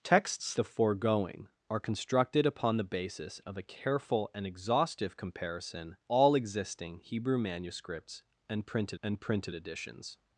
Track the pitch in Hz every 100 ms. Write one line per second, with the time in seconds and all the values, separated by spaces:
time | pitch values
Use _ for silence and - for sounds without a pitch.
0 | - 185 - - - - 110 - 110 101
1 | 113 107 95 - 101 _ _ 110 - 110
2 | - 127 127 151 147 - 117 113 95 92
3 | 92 - 78 - - 98 - - 131 139
4 | - 117 101 104 98 90 95 123 160 -
5 | 95 - 95 - 87 85 - 87 82 -
6 | _ 120 143 143 110 101 95 - 85 87
7 | - 117 123 127 104 85 87 - - 82
8 | - - _ _ - 107 - 113 101 92
9 | 107 101 - 104 92 82 80 80 - 58
10 | - - _